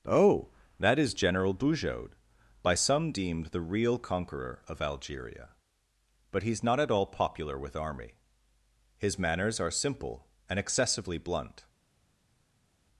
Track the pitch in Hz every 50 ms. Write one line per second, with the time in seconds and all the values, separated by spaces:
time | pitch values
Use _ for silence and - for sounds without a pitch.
0 | _ - 104 147 196 208 139 76 - - _ - - _ _ - 87 104 131 151
1 | 151 113 - - 101 87 90 92 95 98 95 90 127 147 165 135 - 76 60 58
2 | 60 - - _ _ _ _ _ _ _ _ - - 90 90 - - - 139 151
3 | 165 160 123 98 92 90 82 80 78 78 - 90 82 80 98 110 117 117 120 120
4 | - - 92 90 87 - 80 69 64 62 60 - _ - 82 - 78 73 71 71
5 | - - 71 65 60 57 - - 60 - _ _ _ _ _ _ _ _ _ _
6 | _ _ _ _ _ _ - 98 95 113 113 107 - 120 120 135 151 127 113 101
7 | 98 - - - 95 78 - - 80 76 69 67 69 69 - 78 78 78 73 64
8 | 58 57 _ _ _ _ _ _ _ _ _ _ _ _ _ _ _ _ _ _
9 | - 101 - - 90 82 80 87 98 110 110 - 92 82 - - - 139 139 -
10 | - 64 57 - _ _ _ _ _ - - 98 98 - - - 127 - - -
11 | 98 92 85 80 - 87 87 78 64 - - - - _ _ _ _ _ _ _
12 | _ _ _ _ _ _ _ _ _ _ _ _ _ _ _ _ _ _ _